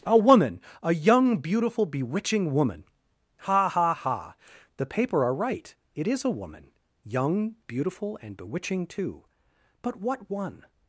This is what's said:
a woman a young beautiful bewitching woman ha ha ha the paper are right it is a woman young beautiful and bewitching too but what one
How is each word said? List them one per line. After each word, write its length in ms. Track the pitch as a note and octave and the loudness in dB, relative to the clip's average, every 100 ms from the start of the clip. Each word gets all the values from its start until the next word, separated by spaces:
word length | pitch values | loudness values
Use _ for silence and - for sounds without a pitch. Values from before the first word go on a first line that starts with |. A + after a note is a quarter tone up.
a 120 | - A3+ | 4 4
woman 440 | G#3+ C4 B2+ F2 - - | 8 8 6 -2 -16 -8
a 120 | E3 | -2
young 440 | E3+ D#3+ B3 B3+ G#3 | 2 4 6 4 2
beautiful 480 | D3+ A3 A3+ - | 0 0 0 -2
bewitching 640 | G3 C#3 B2 E3 - A3 E3+ | -2 -2 -4 -4 -2 0 2
woman 340 | C#3 C3 D#2 - _ _ _ _ _ | 2 0 -2 -18 _ _ _ _ _
ha 300 | - G3 F#3+ | 0 2 2
ha 260 | F3 E3+ | 2 0
ha 420 | D#3+ C3+ A2+ E2+ - - - _ - | 0 -4 -4 -8 -20 -20 -20 _ -8
the 80 | C#3 | -4
paper 380 | - B3 E3 | -2 0 2
are 100 | B2 | 0
right 400 | C3+ A#3+ G#3 - _ _ | 0 -4 -6 -10 _ _
it 140 | - E3+ | -6 -4
is 160 | C4 | -2
a 60 | C4 | -2
woman 420 | B2+ F2 D2+ D2 _ _ _ | -4 -10 -14 -20 _ _ _
young 520 | G2+ B2 C#3 G3 A3 A3 - | -6 -2 0 0 -2 -8 -8
beautiful 520 | A#2+ E3+ - G#3 G#3+ | -4 -4 -6 -10 -10
and 140 | A2 | -14
bewitching 520 | F#2+ F#2 D3 - F#3+ F3 | -14 -8 -8 -4 -6 -6
too 380 | - E3 E2+ _ _ _ _ _ _ | -6 -6 -8 _ _ _ _ _ _
but 160 | B3 - | -8 -6
what 320 | G#3+ B3 G3+ | -6 -6 -8
one 360 | G3 F#3 - - _ | -8 -8 -10 -20 _